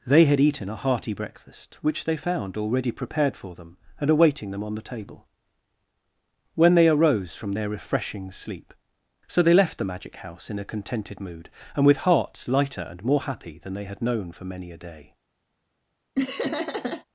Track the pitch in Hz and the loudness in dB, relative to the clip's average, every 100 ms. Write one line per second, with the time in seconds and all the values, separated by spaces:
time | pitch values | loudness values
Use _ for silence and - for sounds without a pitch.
0 | 120 147 147 143 147 143 98 110 135 123 | 6 6 6 6 4 2 -8 -4 -2 -2
1 | - 101 107 - - - - - 151 151 | -2 -6 -8 -10 -20 -20 -20 -4 -4 -2
2 | - 160 175 175 98 107 107 127 123 - | -4 -4 -2 -4 -4 -4 0 0 -2 -6
3 | 120 - 143 - 92 90 82 - - - | -6 0 0 -2 -14 -14 -16 -20 -20 -4
4 | 143 156 160 143 101 98 104 107 - 120 | 0 6 4 4 -8 -6 -6 -6 -8 -10
5 | 101 - _ _ _ _ _ _ _ _ | -10 -16 _ _ _ _ _ _ _ _
6 | _ _ _ _ _ - 170 175 165 151 | _ _ _ _ _ 4 6 8 6 6
7 | 160 113 90 - 104 101 104 104 - 143 | 4 2 -2 -8 -6 -4 -4 -6 -4 -4
8 | - 104 95 - - 87 _ - _ _ | -4 -10 -10 -12 -10 -12 _ -20 _ _
9 | _ _ _ - 165 175 185 - 98 90 | _ _ _ 2 6 6 4 0 -4 -4
10 | - - 90 85 - 104 98 110 - 117 | -12 -14 -14 -14 -8 -6 -4 -8 -4 -6
11 | 104 101 95 82 - - - - 143 143 | -6 -10 -10 -10 -14 -20 -8 4 6 6
12 | 185 151 101 - - 131 139 - 85 85 | 4 2 2 -8 -2 0 0 -4 -10 -6
13 | 107 143 - 123 85 78 95 98 95 98 | 0 0 0 -10 -10 -12 -8 -8 -8 -4
14 | 117 120 90 - 92 92 87 82 87 78 | -2 -2 -4 -10 -10 -8 -10 -12 -14 -16
15 | 71 _ _ _ _ _ _ _ _ _ | -20 _ _ _ _ _ _ _ _ _
16 | _ - 269 - - 302 330 339 - 320 | _ -4 -4 -4 -4 -4 -4 -6 -6 -8
17 | _ | _